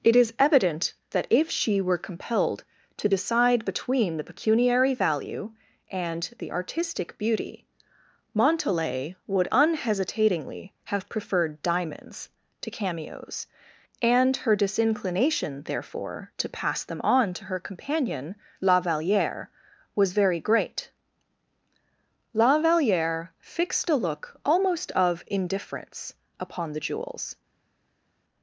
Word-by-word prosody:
It 230 - +6
is 240 -2 +6
evident 250 - +4 0.2
that - - 0
if 310 +8 +4
she 205 -3 +2
were 185 -2 +1
compelled 190 +6 -2 0.3
to 210 - +1
decide 230 +4 +3
between 225 -11 0
the 150 - -3
pecuniary 245 - +3
value 180 - -2 0.4
and 170 -3 -3
the - - -7
artistic 330 - -4
beauty, 220 +1 -2 0.7
Montalais 165 - +1
would 190 -2 +1
unhesitatingly 215 - +1
have 200 -1 -3
preferred 170 -8 -1
diamonds 170 -2 -3 0.3
to - - -6
cameos, 175 -6 -5 0.6
and 255 +2 +5
her 220 -4 +3
disinclination, 200 - 0
therefore, - - -6
to - - -1
pass - - -2
them - - -7
on 250 -8 +4
to - - -9
her 185 -1 -3
companion, 200 - -3 0.3
La 180 -1 +5
Valliere, 175 +4 0 0.5
was 195 -3 +3
very 190 -5 +3
great. 225 +5 0 1.4
La 250 +7 +6
Valliere 185 - +2
fixed 345 +1 -2
a 310 - +4
look 170 - -3
almost 355 +2 +2
of 175 -2 +1
indifference 195 0 -5 0.3
upon 165 -4 -6
the 155 - -4
jewels. - - -5
200 Hz, 110 wpm, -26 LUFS, 175-245 Hz, 1.4 s, It